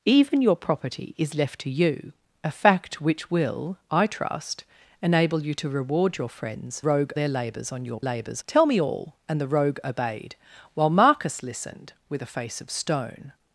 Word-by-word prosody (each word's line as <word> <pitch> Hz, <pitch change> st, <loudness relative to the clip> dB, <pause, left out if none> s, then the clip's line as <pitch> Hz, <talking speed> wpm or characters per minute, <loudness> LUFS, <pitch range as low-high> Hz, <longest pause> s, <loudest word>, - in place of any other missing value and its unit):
"Even 280 Hz, +4 st, +6 dB
your 215 Hz, -8 st, +6 dB
property 145 Hz, -6 st, -4 dB
is 155 Hz, -1 st, -2 dB
left 150 Hz, -3 st, -1 dB
to -, -, -6 dB
you, 150 Hz, -1 st, 0 dB, 0.3 s
a 155 Hz, -, -1 dB
fact 190 Hz, +2 st, +4 dB
which 155 Hz, +1 st, -1 dB
will, 170 Hz, +1 st, -1 dB
I 205 Hz, +7 st, +5 dB
trust, 215 Hz, -, -5 dB, 0.4 s
enable 165 Hz, -3 st, +3 dB
you 150 Hz, 0 st, -3 dB
to 150 Hz, +1 st, -4 dB
reward 150 Hz, +7 st, 0 dB
your 120 Hz, -, -4 dB
friends 115 Hz, +1 st, -9 dB
rogue 145 Hz, -2 st, +2 dB
their 150 Hz, -1 st, 0 dB
labours 120 Hz, -3 st, -4 dB
on 125 Hz, -1 st, -7 dB
your 115 Hz, -2 st, -8 dB
labours." 120 Hz, -3 st, -5 dB
"Tell 315 Hz, +1 st, +6 dB
me 255 Hz, -, +3 dB
all," 155 Hz, +1 st, -4 dB
and 155 Hz, -1 st, -1 dB
the 140 Hz, -, -2 dB
rogue 145 Hz, -1 st, +2 dB
obeyed, 120 Hz, -4 st, -5 dB, 0.4 s
while 155 Hz, 0 st, +3 dB
Marcus 200 Hz, -, +5 dB
listened 125 Hz, -1 st, -10 dB, 0.2 s
with 140 Hz, -3 st, -5 dB
a 120 Hz, -, -13 dB
face 120 Hz, -3 st, -6 dB
of -, -, -13 dB
stone. -, -, -4 dB
150 Hz, 175 wpm, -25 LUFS, 130-170 Hz, 0.4 s, Even